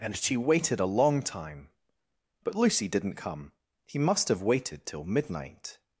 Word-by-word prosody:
And 110 -3 -5
she 130 - +1
waited 155 0 +2
a 95 - +2
long 140 +9 +3
time. 75 - -8 0.7
But - - -4
Lucy 220 - +3
didn't 100 -1 -2
come. 75 -1 -10 0.3
He - - -6
must 195 +7 +3
have - - +1
waited 115 - -1
till 75 -2 -8
midnight. 90 - -5
110 Hz, 160 wpm, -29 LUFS, -, 0.7 s, long